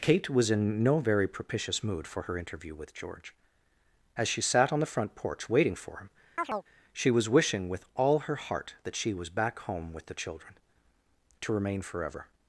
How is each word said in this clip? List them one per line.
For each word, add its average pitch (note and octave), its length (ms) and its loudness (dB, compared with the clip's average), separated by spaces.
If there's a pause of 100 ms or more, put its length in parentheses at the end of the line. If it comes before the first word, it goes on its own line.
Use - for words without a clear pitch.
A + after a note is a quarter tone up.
Kate D#3 300 4
was B2 180 4
in G#2+ 320 4
no C3 160 6
very G#2+ 300 2
propitious - 560 -6
mood F2+ 240 -4
for F2+ 160 -6
her F2+ 140 -6
interview D#2+ 360 -10
with D2+ 200 -14
George. - 420 -14 (800)
As A2+ 100 0
she - 140 -2
sat B2 320 4
on D3 60 0
the D#3 120 -2
front A2 220 -2
porch - 340 -8
waiting G#2 280 4
for - 220 -14
him, G2 120 -16 (840)
she - 160 2
was A2+ 180 4
wishing A2 400 2
with F2+ 160 -6 (120)
all C#3 240 4
her D3 160 -4
heart - 480 -6
that - 120 -8
she A2+ 160 -2
was F2 180 -6
back A2 300 -2
home E2 320 -6
with D#2+ 140 -12
the - 80 -12
children, - 400 -10 (880)
to - 100 -2
remain G2 300 0
forever. E2 480 -6 (180)